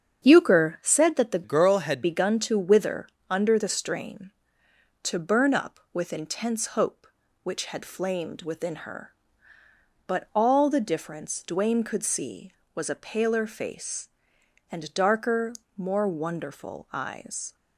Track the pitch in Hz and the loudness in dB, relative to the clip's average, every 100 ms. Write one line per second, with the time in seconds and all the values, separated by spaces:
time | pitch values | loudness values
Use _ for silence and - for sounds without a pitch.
0 | _ _ 247 339 339 175 160 - - - | _ _ 10 10 10 4 4 -2 0 4
1 | 330 311 240 180 - 143 185 196 151 131 | 4 2 -2 -2 0 4 4 4 0 -2
2 | 175 160 190 226 - 214 175 208 - - | -2 0 0 0 0 -2 6 4 4 -6
3 | - _ _ 185 208 220 202 - - 170 | -10 _ _ -2 2 2 0 -4 -4 -8
4 | - - 190 _ _ _ _ _ _ _ | -8 -14 -20 _ _ _ _ _ _ _
5 | - 185 160 220 277 247 - _ _ 175 | -6 -6 0 2 4 2 -4 _ _ -6
6 | 170 160 156 - 226 226 - - 185 _ | -4 -6 -8 -6 -4 -4 -4 0 -2 _
7 | _ _ _ _ 180 175 - - - - | _ _ _ _ -10 -8 -8 -10 -12 -8
8 | 190 180 160 - 170 160 175 156 - - | -4 -4 -6 -10 -10 -6 -6 -8 -12 -14
9 | - _ _ _ _ - _ _ _ _ | -16 _ _ _ _ -20 _ _ _ _
10 | - 180 - 208 233 269 294 285 208 156 | -6 -6 -2 2 4 4 4 2 0 -4
11 | - 156 151 - - 175 220 233 220 214 | -4 -14 -10 -10 -4 -2 2 0 0 -4
12 | - - 131 92 190 _ _ - 156 143 | -4 -4 -6 -10 -18 _ _ -10 -6 -8
13 | - 220 226 226 220 - 101 - - - | -6 -2 -2 -2 -4 -8 -10 -10 -10 -10
14 | - _ _ _ _ _ _ 170 156 - | -12 _ _ _ _ _ _ -12 -8 0
15 | 190 220 233 233 226 240 _ - 180 196 | 2 2 0 -2 -4 -10 _ -10 -4 -2
16 | 208 160 160 170 143 - - - - - | -2 -4 -6 -6 -10 -12 -14 -14 -12 -10
17 | - - - - - _ _ | -10 -12 -12 -12 -12 _ _